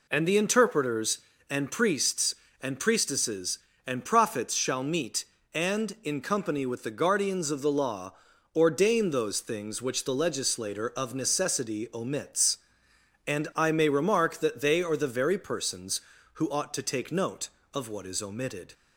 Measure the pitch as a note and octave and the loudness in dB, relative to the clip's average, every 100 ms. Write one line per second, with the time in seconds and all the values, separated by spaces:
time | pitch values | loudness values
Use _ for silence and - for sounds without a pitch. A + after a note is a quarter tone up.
0 | _ C#3 E3 G3+ G#3 A#3+ A#3 D3+ B2+ A2+ | _ 0 4 2 4 6 6 4 2 0
1 | A2 - _ _ _ C#3+ C#3 - A3+ C3+ | -2 -4 _ _ _ -4 -2 2 2 4
2 | - - - - _ _ C3 C3+ G#3+ A3+ | 0 0 -4 -4 _ _ -8 -2 0 2
3 | - C3+ - G2 F2+ - _ _ - B2+ | 0 -2 -2 -4 -6 -8 _ _ -8 -6
4 | - A#3 A3 C3 G#2+ - - C3 C3+ E3+ | 4 4 4 0 -2 -2 0 -2 -2 -2
5 | A2+ - - _ _ D3+ F3 G#3 A3 G3+ | -2 -6 -8 _ _ -2 0 0 -2 -6
6 | D3+ D3 - G#3 F3 D3 C3 B2 A#2+ G#2+ | -6 -4 0 0 0 -2 -2 -4 -6 0
7 | E3 G3+ G3 F#3 D3 D3 D3 C#3+ C3+ G2+ | 2 2 0 -2 -2 0 0 2 0 -2
8 | F#2 - _ _ _ D#3+ E3 D#3+ G3+ A#3 | -10 -16 _ _ _ 4 4 6 4 4
9 | G3+ C3+ G#2+ - - A2 G#2 G2+ B2 B2+ | 2 2 0 -4 -4 -6 -6 -4 -4 -2
10 | - C3 E3+ C3+ B2+ - G#2+ G2+ A#2 - | -2 0 0 0 -2 -2 -4 -4 -4 -4
11 | B2+ C3 A#2+ - F#3 - A2+ G#2 A#2 A#2 | -6 -4 -2 0 0 -2 -2 -6 -6 -8
12 | A#2 C#3 F#2+ - - - _ _ _ _ | -4 -4 -4 0 2 0 _ _ _ _
13 | _ _ - D3 D3+ - D#3+ D#3+ D#3 C#3+ | _ _ -4 -2 -2 2 2 4 4 4
14 | F3 G3 E3 - D#3 B2 C#3+ E3 F3 D3 | 4 2 2 0 -2 0 2 2 2 0
15 | C#3+ A#2+ C#3 F#3+ - G#2+ - F#2 F#2 - | 0 0 0 0 -4 -4 -4 -6 -6 -6
16 | - - _ - D#3+ D3 C3+ - C3 C3 | -8 -20 _ -4 -2 -2 -4 -6 -4 -4
17 | A#2 E3+ D#3 F#2 - _ _ C#3+ A#2 G#2 | -4 -2 -2 -4 -14 _ _ -8 -6 -10
18 | F#2 F#2 G#2 G#2+ C3 F#2+ D#2+ - _ | -6 -8 -6 -6 -6 -8 -14 -20 _